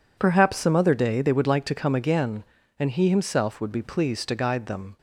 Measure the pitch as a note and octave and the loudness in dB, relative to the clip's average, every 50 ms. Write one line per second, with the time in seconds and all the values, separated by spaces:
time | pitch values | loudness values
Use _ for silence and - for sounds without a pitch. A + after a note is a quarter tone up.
0 | _ _ _ _ - F#3 E3+ G3 F#3+ F#3+ - - - E3+ D#3+ E3 F3+ F3+ D3 A#2 | _ _ _ _ 0 2 6 6 4 4 2 -2 0 2 2 4 4 4 2 2
1 | B2 A#2 A2 B2 C#3 D3 C3 C3+ C#3 C#3 C#3 C#3+ C#3 - D3 - - D3 C3+ B2+ | 2 0 0 0 2 2 2 2 2 2 0 0 0 -4 -8 -2 -2 0 0 0
2 | A#2 D3+ D#3+ E3 C#3 A#2 G#2+ G#2 - _ _ _ _ _ _ _ D3 C#3 A#2+ E3 | 0 0 0 0 0 -2 -4 -8 -10 _ _ _ _ _ _ _ -4 -2 0 2
3 | F#3 F#3 F#3 G3+ F#3 - - C3+ G#2+ G#2+ - - A2 G#2+ G#2 A#2 A2+ - - F3 | 2 2 2 0 -2 0 0 0 0 0 -4 -6 -8 -4 -4 -6 -8 -4 -2 -2
4 | E3 C#3 A#2 - - - B2 A2 B2+ B2 B2+ B2+ A2 G#2 G#2 F#2+ F#2+ F#2+ G2+ _ | -2 -2 -2 -4 -4 -6 -4 -2 -2 -2 -2 -4 -4 -8 -8 -8 -10 -14 -16 _